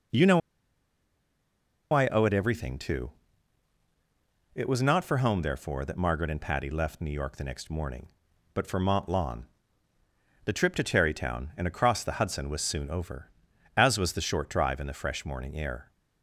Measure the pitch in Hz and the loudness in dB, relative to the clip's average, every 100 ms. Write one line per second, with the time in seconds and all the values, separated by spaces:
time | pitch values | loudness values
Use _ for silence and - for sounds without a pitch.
0 | _ 117 285 180 _ _ _ _ _ _ | _ 6 8 6 _ _ _ _ _ _
1 | _ _ _ _ _ _ _ _ _ 147 | _ _ _ _ _ _ _ _ _ 4
2 | 131 110 107 98 104 113 62 65 - 71 | 4 4 4 4 2 -2 -4 -6 -4 -4
3 | 60 _ _ _ _ _ _ _ _ _ | -4 _ _ _ _ _ _ _ _ _
4 | _ _ _ _ _ - - 127 135 175 | _ _ _ _ _ -6 -2 2 4 2
5 | - 139 127 98 76 67 - 67 69 - | 2 2 2 2 0 -4 -4 -4 -4 0
6 | 87 80 78 76 - 69 69 78 78 - | 0 2 -2 -4 -2 -4 -2 -2 -4 -4
7 | 80 73 67 - 69 62 - 78 73 62 | -6 -4 -6 -6 -8 -8 -8 -6 -6 -8
8 | - _ _ _ _ - - 95 95 98 | -14 _ _ _ _ -8 -2 0 2 2
9 | - 92 71 58 62 _ _ _ _ _ | 0 -2 -2 -6 -14 _ _ _ _ _
10 | _ _ _ _ - 101 180 - - 101 | _ _ _ _ -6 0 0 0 2 4
11 | 80 76 62 60 73 - 87 - 120 113 | 4 0 -6 -6 -8 -4 -4 2 2 2
12 | - - 101 - 71 73 - 78 71 85 | -4 -2 -4 -2 -6 -4 -4 -4 -4 -6
13 | 82 65 - _ _ _ _ - 131 107 | -6 -10 -14 _ _ _ _ 4 4 4
14 | 90 - - 85 71 90 69 67 71 69 | 0 -2 -2 -2 -2 0 0 -2 -8 -6
15 | 71 - - 67 65 73 71 62 - _ | -6 -6 -8 -8 -8 -6 -6 -8 -14 _
16 | _ _ | _ _